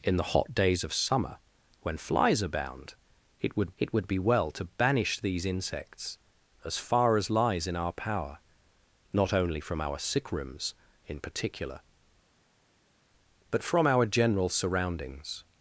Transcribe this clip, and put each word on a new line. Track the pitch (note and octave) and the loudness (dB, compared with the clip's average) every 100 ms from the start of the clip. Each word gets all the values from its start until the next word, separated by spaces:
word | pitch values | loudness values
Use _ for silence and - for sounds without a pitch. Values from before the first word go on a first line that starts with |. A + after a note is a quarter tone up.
In | - F2+ | 2 0
the | |
hot | - D2 - | 2 0 2
days | - F#2+ F2+ | 2 2 2
of | - | 0
summer, | - - C3 C2+ - _ _ _ _ | -4 0 0 -2 -8 _ _ _ _
when | - D#2+ | -6 -6
flies | - - A#3+ C3+ | 0 2 4 2
abound, | F2+ D2 C#2 B1+ - - _ _ _ _ | 0 -4 -6 -10 -18 -20 _ _ _ _
it | - | -4
would | - F2+ - | -2 -2 -2
it | - | -2
would | A2 F2+ | -2 0
be | F#2+ | 0
well | F#2+ A#2+ D#2 | 2 2 0
to | - | -4
banish | E2+ - B2 C#3 G2+ - | -10 0 2 2 0 -2
these | G2+ F2+ F#2+ | -2 -2 -2
insects, | F#2 - D2 - - - - _ _ _ _ | -2 -4 -8 -10 -14 -14 -14 _ _ _ _
as | - - | -8 -8
far | - A#2+ A#2+ G#2+ | 0 4 4 4
as | F#2 | 2
lies | A2 A#2 F#2 F2 | 2 2 0 -2
in | F2 | -2
our | F2 | -2
power, | - A2 G#2 C#2+ D2 _ _ _ _ _ _ _ | -4 -4 -4 -4 -10 _ _ _ _ _ _ _
not | G#2 F#2+ | 0 2
only | G2 F2+ D#2 | 2 2 -2
from | - D#2+ | -4 -4
our | D2+ C#2+ | -4 -4
sick | - C#3 - | -2 -4 -2
rooms | D#2 C2+ C2+ - - _ _ - | -6 -6 -8 -10 -10 _ _ -12
in | D2 | -10
particular, | - - A#2 - C#2 C2 _ _ _ _ _ _ _ _ _ _ _ _ _ _ _ _ _ | -8 -6 -6 -6 -10 -10 _ _ _ _ _ _ _ _ _ _ _ _ _ _ _ _ _
but | A#2 | -4
from | - E3+ D3+ | 2 4 6
our | B2+ | 6
general | A2+ A#2+ A#2 G2 F#2 | 4 4 4 4 2
surroundings. | - F#2 F#2 F2+ E2+ C2 C2+ - - _ _ | 0 0 0 0 -4 -6 -10 -12 -14 _ _